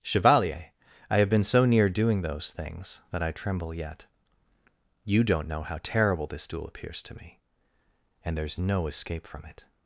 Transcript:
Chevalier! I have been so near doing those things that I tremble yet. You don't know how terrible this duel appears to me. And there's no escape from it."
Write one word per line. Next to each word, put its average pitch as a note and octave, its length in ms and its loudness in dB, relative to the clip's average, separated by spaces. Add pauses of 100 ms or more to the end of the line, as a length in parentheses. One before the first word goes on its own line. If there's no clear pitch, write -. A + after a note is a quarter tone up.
Chevalier! F#2+ 680 4 (380)
I G#2 80 2
have G#2 120 6
been G#2+ 140 4
so B2+ 220 4
near A2+ 240 6
doing G#2 320 0
those D2+ 300 -6
things E2 500 -10 (100)
that E2+ 100 -4
I E2 100 -2
tremble E2+ 420 -4
yet. D#2 320 -10 (1000)
You G#2 200 2
don't E2 240 2
know D#2 140 -4
how D#2 220 -8
terrible F#2+ 440 2
this D2+ 200 -6
duel D#2 200 -8
appears - 360 -12
to - 120 -12
me. - 240 -18 (840)
And E2 140 -4
there's D#2 200 -6
no F#2 300 0
escape D#2+ 400 -6
from - 180 -14
it." - 200 -20 (200)